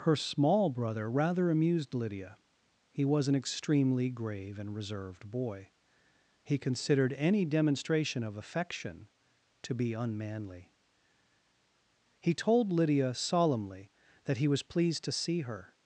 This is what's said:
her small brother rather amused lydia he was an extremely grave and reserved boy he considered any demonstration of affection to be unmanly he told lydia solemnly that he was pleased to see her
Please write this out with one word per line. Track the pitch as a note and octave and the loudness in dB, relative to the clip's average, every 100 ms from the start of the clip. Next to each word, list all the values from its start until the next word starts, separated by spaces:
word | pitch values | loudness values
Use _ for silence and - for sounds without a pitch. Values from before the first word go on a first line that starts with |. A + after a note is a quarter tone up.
her | E3+ | 4
small | D3 - - C#3+ G#3 F#3 | 2 0 2 4 4 2
brother | B2 A#2 A2 G#2+ | 0 -2 -2 -2
rather | C3 D#3+ F3+ F3 | 0 0 2 2
amused | D#3 E3 E3+ C#3+ | 4 4 2 -2
lydia | B2+ A2+ G2+ F#2+ - _ _ _ _ _ | -4 -4 -6 -12 -18 _ _ _ _ _
he | - | -2
was | C#3 D3 C3+ | 2 2 4
an | |
extremely | C#3 A#2+ - - C#3+ C3 B2+ B2+ | 2 0 -6 2 4 6 4 0
grave | A#2+ A2+ G#2 F#2+ G2+ | -2 -6 -6 -8 -8
and | G#2 | -8
reserved | G#2 G2+ G#2 F#2+ F#2 G2+ | -6 -6 -6 -8 -12 -8
boy | B2 B2 G2 G2 _ _ _ _ _ _ _ | -4 -4 -6 -14 _ _ _ _ _ _ _
he | - C#3+ | -4 -2
considered | C#3 B2+ - C#3 C3 C3+ | 0 -2 2 4 4 2
any | D#3 G#3 | 2 2
demonstration | E3 D#3 D#3 C#3 - D#3+ D3+ C3 | 2 2 2 2 0 0 0 -2
of | A2+ | -4
affection | G2+ - E3 F3 - G2+ E2 G#2 _ _ _ _ _ | -6 -6 -6 -6 -8 -10 -12 -18 _ _ _ _ _
to | - | -8
be | A#2+ A#2+ | -2 -2
unmanly | A2 A#2+ G#2+ G#2+ A2 G2+ F2 F2+ _ _ _ _ _ _ _ _ _ _ _ _ _ _ _ | -2 -4 -4 -6 -8 -10 -14 -20 _ _ _ _ _ _ _ _ _ _ _ _ _ _ _
he | F3 | 0
told | E3 - A#3 G#3+ | 0 2 2 4
lydia | E3 D#3+ C#3+ C3 | 2 4 4 2
solemnly | A#2+ - F3 E3+ A#2+ G2+ F#2+ G2+ _ _ _ | -2 -2 2 2 2 -4 -10 -18 _ _ _
that | - B2 | -4 0
he | D3 | 2
was | C#3 | 0
pleased | - F3 E3+ D#3 | 0 0 0 0
to | - | -4
see | - - E3+ | -4 -2 -4
her | B2 G#2 F#2 _ | -4 -10 -14 _